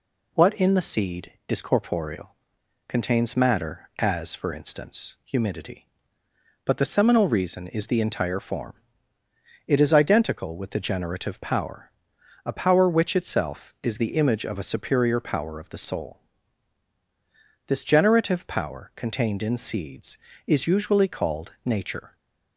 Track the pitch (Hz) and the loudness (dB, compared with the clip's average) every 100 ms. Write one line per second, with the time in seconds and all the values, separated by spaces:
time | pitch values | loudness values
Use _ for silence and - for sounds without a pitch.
0 | _ _ _ - 180 208 185 190 - - | _ _ _ 4 4 4 2 2 2 0
1 | 95 87 - _ - 120 - 120 - 87 | -2 -6 -12 _ -4 -4 0 0 0 -4
2 | 78 78 - _ _ _ _ _ - 120 | -4 -10 -14 _ _ _ _ _ -4 -4
3 | - 120 117 - 127 101 80 - - - | 0 0 2 2 2 0 -4 -10 -16 -2
4 | 107 85 82 - 90 76 - - 71 - | 0 0 -4 -6 -6 -6 -6 -6 -6 -6
5 | - - _ 127 110 82 - - _ _ | -6 -10 _ -2 -2 -4 -12 -16 _ _
6 | _ _ _ _ _ _ - 135 135 - | _ _ _ _ _ _ -4 0 2 4
7 | 220 240 190 107 92 - 90 107 - 117 | 4 4 4 2 0 -6 -6 -4 0 0
8 | 110 - 90 92 - 82 60 - _ _ | 0 -2 -2 -4 -6 -8 -8 -18 _ _
9 | _ _ _ _ _ - - 139 147 151 | _ _ _ _ _ -20 0 4 6 6
10 | 151 214 220 - 85 82 98 107 - 95 | 6 2 2 -4 -6 -8 -6 -4 -4 -4
11 | 87 90 - - - 120 78 - - _ | -4 -4 -6 -8 -4 -2 -2 -12 -20 _
12 | _ _ _ - - - 185 185 185 160 | _ _ _ -10 -10 -2 2 4 4 4
13 | 165 185 - - 80 73 - _ 117 107 | 2 0 0 0 -2 -8 -16 _ -4 0
14 | 117 151 147 110 - 98 - 107 - 131 | 0 2 2 0 -2 -2 -2 -2 0 2
15 | 120 117 - 87 78 78 78 80 - 87 | 2 0 -2 -6 -4 -10 -8 -2 -2 -2
16 | 73 - _ _ _ _ _ _ _ _ | -8 -16 _ _ _ _ _ _ _ _
17 | _ _ _ _ _ _ - 139 - 151 | _ _ _ _ _ _ -2 -2 4 4
18 | 202 226 - 180 - - 76 67 - - | 6 4 2 -4 -2 -4 -4 -10 -18 -8
19 | 117 - 113 98 107 120 - 101 76 135 | -6 -2 -2 -2 -2 -2 -2 -4 -6 -4
20 | - - - - - 143 - 196 - 202 | -4 -4 -16 -18 0 2 4 2 2 2
21 | 196 - 85 78 - _ 127 107 - - | 2 0 -2 -2 -8 _ -2 -2 -2 -8
22 | - _ _ _ _ | -12 _ _ _ _